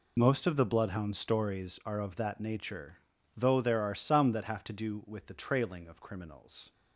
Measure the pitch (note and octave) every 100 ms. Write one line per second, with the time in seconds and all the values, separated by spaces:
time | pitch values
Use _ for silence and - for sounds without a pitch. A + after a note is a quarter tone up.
0 | _ - A#2+ C#3 F3 C#3+ A2+ A2+ A2 G#2+
1 | G#2 G2+ - A2 G#2 F#2+ F#2 - G#2+ G#2
2 | G2+ F2+ G#2+ - A2 G#2+ - F#2+ C#2+ -
3 | _ _ _ - B2 C3 A#2+ A2+ G#2 G2
4 | - D3+ C#3 A2 G2+ G2 - G#2 A2 G#2
5 | G2+ G#2+ - F#2 - C3+ A2 F2+ E2 E2
6 | - F#2+ E2+ C#2 - - - _ _